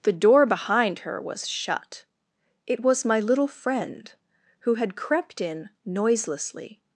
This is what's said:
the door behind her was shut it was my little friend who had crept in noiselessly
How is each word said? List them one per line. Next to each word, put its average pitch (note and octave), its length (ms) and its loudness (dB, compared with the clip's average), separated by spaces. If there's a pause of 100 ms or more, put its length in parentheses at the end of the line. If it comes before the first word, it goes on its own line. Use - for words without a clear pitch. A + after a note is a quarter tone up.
the G#3 100 2
door A3 320 6
behind G#3 540 0
her - 220 -8
was - 260 -8
shut - 580 -6 (640)
it B3 140 -2
was B3+ 240 2
my A3 140 2
little B3+ 280 2
friend B3+ 640 -6 (500)
who A#3 140 2
had A3 200 -4
crept - 460 -4
in D#3+ 280 -6 (160)
noiselessly G#3 960 -2 (140)